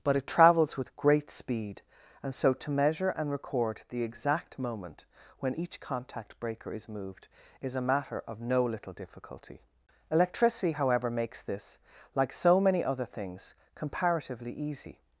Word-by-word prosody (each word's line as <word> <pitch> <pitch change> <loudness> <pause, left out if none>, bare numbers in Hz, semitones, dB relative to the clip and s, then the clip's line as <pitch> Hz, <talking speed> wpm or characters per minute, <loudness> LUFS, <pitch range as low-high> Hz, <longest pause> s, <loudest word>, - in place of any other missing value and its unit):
But 140 -1 +3
it 135 - -4
travels 165 -3 +7
with 130 - -6
great 145 0 +3
speed, 110 -6 +1 0.4
and 135 - -5
so 130 +1 +6
to 145 - -5
measure 150 +6 +2
and 155 -5 -3
record 120 -6 -3
the 120 -1 -3
exact 120 +7 -2
moment 110 - -7 0.3
when 130 -1 -2
each 175 +4 -5
contact 125 -4 -8
breaker 115 -1 -7
is 110 0 -8
moved 95 -3 -10 0.3
is 130 -1 -4
a 125 -1 -2
matter 135 +1 0
of 115 -1 -10
no 125 +1 +2
little 115 -3 -5
difficulty. - - -14 0.5
Electricity, 180 +3 +4
however, 125 -5 +1
makes 115 -1 -4
this, 100 +1 -6 0.4
like 135 -2 +1
so 180 +1 +6
many 190 -2 +3
other 130 -2 -2
things, 95 -5 -8 0.2
comparatively 145 -7 -2
easy. 150 -1 -7
130 Hz, 155 wpm, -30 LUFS, 115-150 Hz, 0.5 s, travels